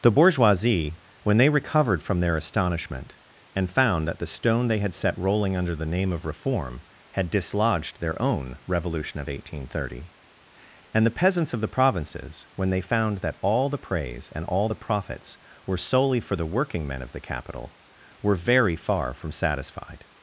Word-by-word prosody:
The 120 - +9
bourgeoisie, 110 - +5 0.2
when 105 0 +3
they 130 +5 +8
recovered 150 - +2
from 90 +2 -1
their 85 -2 +2
astonishment 85 +2 -2 0.4
and 95 -2 0
found 90 -6 +3
that 85 - -3
the - - -4
stone 120 +1 +2
they 110 -2 +2
had 100 -4 -2
set - - 0
rolling 95 +1 +1
under 90 -2 -1
the 80 +1 -5
name 90 +4 -1
of 85 -1 -5
reform 100 - -4 0.3
had 95 -3 -2
dislodged - - +1
their - - -3
own 65 -2 -1
Revolution 85 -4 -3
of 70 - -6
eighteen 70 0 -8
thirty, - - -7 0.8
and 110 0 +4
the 115 0 +1
peasants 180 -5 +3
of 115 - -2
the 110 - 0
provinces, 115 - -1
when 95 -1 0
they 95 0 +1
found 105 +1 0
that 105 - -4
all 120 +8 +3
the 145 - -2
praise 75 - -5
and 80 - -5
all 95 +5 +1
the 110 - -2
profits 105 -3 -4 0.3
were 95 -1 -1
solely 130 +7 +3
for 100 - -3
the 85 -2 -3
working 90 - -2
men 70 -1 -6
of - - -11
the - - -9
capital, - - -9 0.5
were 105 -1 +3
very 100 0 +4
far 65 -5 -1
from 75 +2 -9
satisfied. - - -3
95 Hz, 180 wpm, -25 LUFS, 85-115 Hz, 0.8 s, The